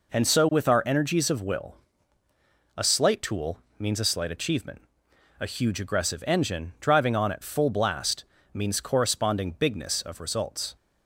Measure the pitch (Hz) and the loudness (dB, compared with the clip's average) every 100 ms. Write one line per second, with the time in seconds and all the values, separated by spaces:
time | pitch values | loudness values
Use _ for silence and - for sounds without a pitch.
0 | _ 117 120 160 156 156 139 120 120 143 | _ 0 4 4 6 4 4 4 4 0
1 | 147 170 151 139 95 82 - - _ _ | 2 0 0 -2 -2 -4 -6 -18 _ _
2 | _ _ _ _ _ _ _ - 104 - | _ _ _ _ _ _ _ -4 0 4
3 | 131 117 - 98 76 85 _ _ 104 107 | 2 2 -4 -4 -4 -8 _ _ -2 0
4 | 107 - 85 85 - 151 - - _ _ | 0 0 -4 -4 -2 -2 -4 -16 _ _
5 | _ _ _ _ 104 - 117 98 95 101 | _ _ _ _ -10 -2 -2 -2 -2 0
6 | 87 104 - 180 131 87 82 - - 151 | 0 -4 -2 0 0 -2 -8 -4 2 4
7 | 123 110 107 - - - 147 104 110 76 | 4 2 0 -2 -6 0 0 2 0 0
8 | - - - _ _ 101 101 101 - 131 | -4 -6 -10 _ _ -4 -2 -4 0 0
9 | 120 - 107 104 95 82 156 92 60 - | 2 0 0 0 -2 -2 -2 -2 -6 -6
10 | - 85 82 113 90 - - - _ _ | -6 -10 -6 -4 -4 -6 -10 -12 _ _